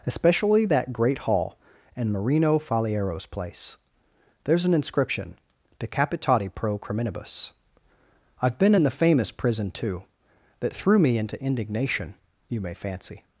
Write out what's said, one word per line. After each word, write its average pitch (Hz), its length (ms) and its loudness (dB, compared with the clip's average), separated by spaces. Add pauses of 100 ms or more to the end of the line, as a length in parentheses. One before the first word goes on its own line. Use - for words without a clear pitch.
Especially 208 600 2
that 135 280 0
great 123 260 0
hall 90 380 -2 (380)
and 113 160 -2
Marino 151 480 2
Faliero's 104 680 -2
place: - 520 -10 (640)
there's 175 220 2
an 180 80 4
inscription: 131 640 0 (420)
decapitati 131 760 0
pro 104 240 -2
criminibus. - 760 -6 (920)
I've 127 160 0
been 208 180 6
in 190 100 6
the 135 80 4
famous 160 400 4
prison 107 400 -2
too; 92 320 -6 (580)
that 120 120 -2
threw 208 260 4
me 131 200 4
into 110 240 -4
indignation, 113 720 -4 (340)
you 117 120 -4
may 87 140 -6
fancy. - 500 -8 (160)